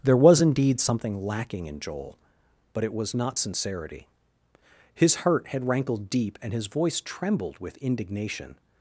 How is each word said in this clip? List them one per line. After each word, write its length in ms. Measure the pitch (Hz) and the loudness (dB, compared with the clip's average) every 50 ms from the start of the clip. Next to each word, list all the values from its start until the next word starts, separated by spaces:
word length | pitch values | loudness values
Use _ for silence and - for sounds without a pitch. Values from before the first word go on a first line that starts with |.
| - | 4
There 140 | 131 131 | 4 6
was 240 | 123 139 165 175 - | 8 10 10 10 10
indeed 380 | 165 156 135 139 139 135 131 120 | 6 4 4 4 2 2 2 2
something 420 | - - 117 113 - 113 101 98 | 0 -2 -2 -2 -2 -6 -6 -4
lacking 460 | 98 101 104 110 113 - - 92 85 | -4 -4 -4 -4 -6 -6 -8 -8 -8
in 120 | 76 73 73 | -10 -10 -10
Joel, 380 | - - 76 71 67 - - _ _ _ _ _ _ _ _ _ _ _ | -10 -10 -10 -10 -10 -12 -16 _ _ _ _ _ _ _ _ _ _ _
but 120 | _ 110 107 | _ -4 -4
it 100 | 110 113 | -4 -4
was 200 | 110 110 101 - | -6 -6 -4 -4
not 260 | 120 120 113 - | -4 -4 -2 -4
sincerity. 680 | - - 104 90 - - 104 95 87 80 76 76 67 - _ _ _ _ _ _ _ _ _ _ _ _ _ _ _ _ _ _ | -4 -6 -6 -6 -6 -6 -6 -6 -6 -8 -10 -12 -16 -18 _ _ _ _ _ _ _ _ _ _ _ _ _ _ _ _ _ _
His 240 | - 165 165 - | 2 4 4 4
hurt 300 | - - 180 170 123 - | 2 2 2 2 2 0
had 200 | - - 135 127 | -4 -6 -4 -2
rankled 420 | 127 123 131 135 131 120 104 101 98 | 0 0 0 0 -2 -2 -4 -4 -2
deep 280 | - 127 113 98 - - | -2 -2 -2 -2 -6 -8
and 120 | - 110 104 | -8 -6 -4
his 140 | 113 107 | -6 -6
voice 340 | 101 - 147 165 170 - - | -4 -2 -2 -2 -2 -2 -4
trembled 580 | _ - - - 180 196 214 147 95 80 - - | _ -10 -10 -6 -4 -2 -2 -2 -2 -6 -8 -10
with 180 | 90 87 - | -12 -12 -12
indignation. 800 | - 139 131 127 113 104 90 101 104 107 104 - - - 67 69 _ _ _ _ _ | -6 -4 -4 -2 -2 -4 -6 -6 -6 -6 -6 -8 -10 -12 -14 -16 _ _ _ _ _